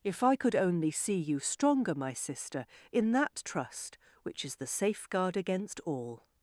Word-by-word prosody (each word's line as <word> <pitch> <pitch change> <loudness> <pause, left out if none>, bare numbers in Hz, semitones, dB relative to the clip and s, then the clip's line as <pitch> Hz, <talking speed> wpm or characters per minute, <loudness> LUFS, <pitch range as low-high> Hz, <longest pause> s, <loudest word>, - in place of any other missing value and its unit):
If 200 +2 -3
I 260 +2 +8
could 245 -3 +2
only 175 -4 +3
see 190 +5 0
you 150 -3 0
stronger, 260 - +3
my 135 -3 -4
sister, 135 +1 -5 0.3
in 225 -1 +3
that 275 +4 +2
trust - - -6 0.3
which - - -6
is 140 - -6
the 135 - -9
safeguard 190 +1 0
against 195 +1 -2
all." 120 -7 -6
185 Hz, 170 wpm, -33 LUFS, 140-215 Hz, 0.3 s, I